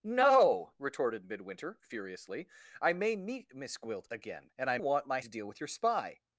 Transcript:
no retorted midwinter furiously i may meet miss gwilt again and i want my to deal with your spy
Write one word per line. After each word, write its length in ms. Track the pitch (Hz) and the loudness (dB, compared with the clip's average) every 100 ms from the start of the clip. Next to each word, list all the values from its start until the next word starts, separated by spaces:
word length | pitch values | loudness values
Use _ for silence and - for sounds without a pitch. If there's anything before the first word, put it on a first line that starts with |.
no 680 | 208 247 269 269 185 95 82 _ | -2 4 8 10 8 4 -2 _
retorted 460 | 139 - 123 110 | -6 0 0 0
midwinter 520 | 92 98 95 92 156 226 | -8 -8 -8 -10 -10 -12
furiously 680 | _ 117 95 92 - 107 180 - - - | _ -8 -8 -12 -10 -10 -10 -20 -20 0
i 120 | 160 | 0
may 220 | 175 214 | 2 -2
meet 400 | 214 190 262 - | -2 -6 -10 -12
miss 220 | 131 131 - | -14 -12 -10
gwilt 300 | - 101 - | -8 -8 -8
again 400 | 117 107 80 69 - | -12 -10 -12 -14 -6
and 120 | 131 | -2
i 80 | 123 | -2
want 300 | 143 143 135 | 0 0 0
my 120 | 131 | -6
to 80 | 123 | -4
deal 180 | 110 104 | -10 -10
with 140 | - | -10
your 80 | 147 | -10
spy 500 | - 226 214 98 - _ | -2 0 0 -4 -14 _